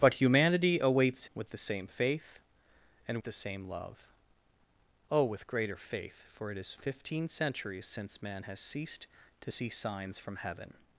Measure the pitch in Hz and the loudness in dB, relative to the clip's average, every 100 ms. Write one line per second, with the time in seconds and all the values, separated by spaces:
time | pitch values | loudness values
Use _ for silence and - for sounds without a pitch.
0 | 135 - 131 135 165 180 175 175 131 131 | 6 8 6 8 6 6 4 4 4 6
1 | 131 127 - - 113 107 - 101 95 - | 4 2 -10 -8 -8 -2 -2 -2 -6 -2
2 | 123 156 - - _ _ _ _ _ _ | 0 0 -6 -20 _ _ _ _ _ _
3 | - 117 113 - 104 98 92 90 90 110 | -6 -6 -6 -6 -6 -6 -6 -8 -8 -14
4 | - _ _ _ _ _ _ _ _ _ | -20 _ _ _ _ _ _ _ _ _
5 | _ 151 127 101 - 117 107 - - 107 | _ 2 2 -2 -4 -2 -2 -6 -6 -8
6 | 98 - - - 104 98 92 - 139 131 | -8 -16 -20 -10 -8 -8 -10 -6 -6 -6
7 | - 156 165 - 156 127 104 92 - - | -6 -4 -4 -2 -2 -4 -8 -8 -6 -6
8 | 101 - 101 98 95 95 - 147 160 - | -6 -8 -8 -8 -8 -4 -2 -2 -6 -10
9 | - - - _ - - 120 - 113 98 | -12 -18 -20 _ -2 0 0 0 -2 -4
10 | 95 92 - 98 95 85 - - _ | -6 -8 -10 -8 -8 -8 -12 -18 _